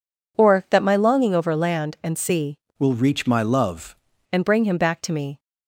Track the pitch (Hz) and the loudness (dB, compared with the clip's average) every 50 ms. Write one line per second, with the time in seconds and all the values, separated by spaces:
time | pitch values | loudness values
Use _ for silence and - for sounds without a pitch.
0 | _ _ _ _ _ _ _ - 220 208 196 190 - _ - 190 190 196 202 202 | _ _ _ _ _ _ _ 4 6 6 6 4 2 _ 0 2 2 2 0 2
1 | 208 226 262 277 254 214 185 170 160 175 156 156 170 175 170 160 151 151 - _ | 2 2 2 2 0 2 0 0 0 0 -2 -2 -2 -2 -2 -4 -4 -6 -8 _
2 | - 165 160 - - - 151 156 147 143 147 _ _ _ _ _ 143 135 127 113 | -8 -6 -6 -6 -4 -2 -2 -2 -2 -6 -8 _ _ _ _ _ 0 0 0 2
3 | 127 139 143 - - 123 120 117 110 107 123 135 120 95 120 80 - - - _ | 0 0 0 0 0 0 0 2 2 0 0 0 0 -2 -4 -10 -16 -20 -20 _
4 | _ _ _ _ _ _ - 180 180 - 208 226 226 208 180 165 175 165 165 _ | _ _ _ _ _ _ -4 -2 0 0 0 0 0 0 0 0 0 -2 -2 _
5 | - - 165 151 143 139 143 _ _ _ _ _ _ | -6 -6 -6 -6 -6 -8 -10 _ _ _ _ _ _